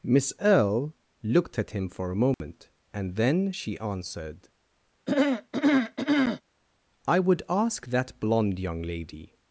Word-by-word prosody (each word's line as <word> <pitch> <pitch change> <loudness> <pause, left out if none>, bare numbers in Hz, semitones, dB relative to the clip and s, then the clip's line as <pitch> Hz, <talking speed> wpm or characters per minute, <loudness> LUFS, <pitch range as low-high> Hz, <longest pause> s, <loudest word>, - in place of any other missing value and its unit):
Miss 135 +2 +3
Earle 150 - +4 0.3
looked 120 +4 +1
at 105 - -3
him 95 -3 -4
for 90 0 -6
a 95 +4 -2
moment, 85 - -1 0.2
and 95 -2 -6
then 165 +13 +2
she 110 - -6
answered, 90 -7 -8 2.6
"I 180 - +4
would 185 -1 +3
ask 215 - 0
that 125 +1 -2
blonde 110 -3 +1
young 85 -3 -5
lady." 85 -2 -9
110 Hz, 120 wpm, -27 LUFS, 90-140 Hz, 2.6 s, Earle